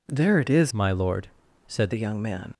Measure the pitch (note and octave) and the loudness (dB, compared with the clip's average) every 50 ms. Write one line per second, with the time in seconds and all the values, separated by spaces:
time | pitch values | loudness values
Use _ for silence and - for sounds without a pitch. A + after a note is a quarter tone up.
0 | _ - C#3+ C#3 D#3 G3 G#3+ E3 B2+ - C3+ D#3+ E3 C#3 - G#2 G2+ F#2+ F#2+ F#2 | _ -6 -2 0 2 4 4 2 2 4 4 4 4 2 0 0 0 2 2 0
1 | F#2 F#2 F2+ F#2+ - - _ _ _ _ _ _ _ - - - A2 F#2+ A#2+ A2 | 0 0 -2 -4 -6 -10 _ _ _ _ _ _ _ -10 -2 -2 0 0 0 -2
2 | A2 G#2 G#2+ G#2 G#2+ A2 G2 F2+ - - - | -2 -4 -4 -4 -4 -6 -6 -8 -10 -12 -14